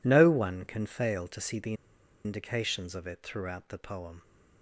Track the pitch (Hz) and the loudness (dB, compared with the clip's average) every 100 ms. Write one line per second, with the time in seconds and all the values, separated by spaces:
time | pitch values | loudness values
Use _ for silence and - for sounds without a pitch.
0 | 123 143 165 147 98 92 98 110 104 - | 8 10 10 8 0 -4 -8 -6 -6 -2
1 | 117 98 87 - - 110 110 110 _ - | -2 0 -4 -8 -6 -6 -6 -8 _ -20
2 | _ _ 104 107 - 120 110 - 90 92 | _ _ -8 -8 -4 -4 -4 -6 -8 -10
3 | 87 87 - 107 92 90 - 101 - 98 | -10 -12 -10 -8 -8 -8 -12 -14 -10 -10
4 | 87 85 - - _ - | -10 -16 -20 -20 _ -20